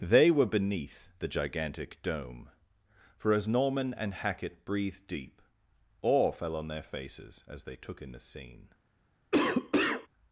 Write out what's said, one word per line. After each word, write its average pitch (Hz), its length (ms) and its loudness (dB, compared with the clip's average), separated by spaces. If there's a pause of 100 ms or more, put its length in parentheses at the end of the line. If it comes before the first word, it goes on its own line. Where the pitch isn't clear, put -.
They 123 300 8
were 143 160 6
beneath 98 640 -2 (100)
the 85 80 -4
gigantic 76 720 -4
dome! 62 480 -6 (680)
For 107 140 4
as 104 140 2
Norman 131 460 2
and 101 220 -6
Hackett - 500 -6
breathed 101 400 -2
deep, 69 380 -10 (580)
awe 117 300 4
fell 80 240 -4
on 78 140 -4
their 78 120 -6
faces - 680 -12
as 71 180 -12
they 65 100 -10
took - 260 -14
in 69 100 -12
the 60 80 -14
scene. 60 500 -12 (1600)